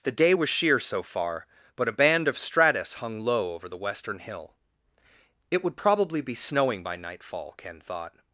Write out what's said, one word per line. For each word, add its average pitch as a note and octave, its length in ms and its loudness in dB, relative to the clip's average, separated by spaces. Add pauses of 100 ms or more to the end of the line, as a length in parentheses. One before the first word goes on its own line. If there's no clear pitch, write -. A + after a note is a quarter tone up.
The C3 80 -2
day D#3+ 220 6
was E3+ 180 4
sheer D3 300 2
so G2 220 -4
far, E2+ 440 -4 (300)
but B2 120 0
a A2+ 40 -2
band D#3 360 2
of C3 100 -2
stratus C#3+ 560 2
hung A2+ 260 -8
low A2 340 0
over E2+ 140 -12
the F2+ 100 -10
western G2+ 420 -6
hill. F#2+ 360 -14 (960)
It F3+ 120 0
would E3+ 120 -2
probably G3 460 2
be B2 140 -6
snowing C3 480 0
by F2 120 -4
nightfall, F2 640 -10
Ken E2 220 -14
thought. E2+ 340 -8 (200)